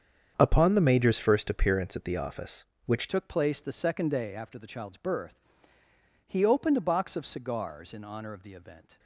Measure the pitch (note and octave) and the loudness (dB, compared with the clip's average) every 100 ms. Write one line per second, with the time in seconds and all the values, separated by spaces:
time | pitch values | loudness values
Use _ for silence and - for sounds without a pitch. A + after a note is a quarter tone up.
0 | _ _ _ - C#3+ - F3 G#3 D3+ B2+ | _ _ _ 2 6 6 6 6 4 6
1 | B2 - - G#2 - G#2 G2+ F#2+ F2 F#2 | 4 2 4 2 2 0 2 2 -2 -8
2 | - F2 C#2+ - F#2 - - _ - A#2 | -6 -6 -6 -10 -12 -14 -20 _ -4 -2
3 | - F#3+ _ E3+ D3 C#3+ - - E3 E3 | 0 -4 _ -2 -2 -2 -8 -4 -2 0
4 | D#3+ C#3 A2 G2+ A2 A#2 G#2+ B2 G#2 F#2+ | -2 -2 -4 -8 -12 -16 -14 -12 -12 -8
5 | F#3 D3 F2 _ _ _ _ _ _ _ | -6 -6 -8 _ _ _ _ _ _ _
6 | _ _ _ F#3 G3+ C#4 D#4+ C#4 F3 E3+ | _ _ _ 0 4 4 2 2 2 -2
7 | F#3 E3+ - C#3 B2 A#2 F2+ D2+ F#2 A2 | -2 -8 -8 -10 -6 -6 -6 -12 -14 -14
8 | G#2 G#2+ G#2+ G2+ G2+ F#2 E2+ E2 _ _ | -12 -10 -10 -14 -16 -18 -18 -20 _ _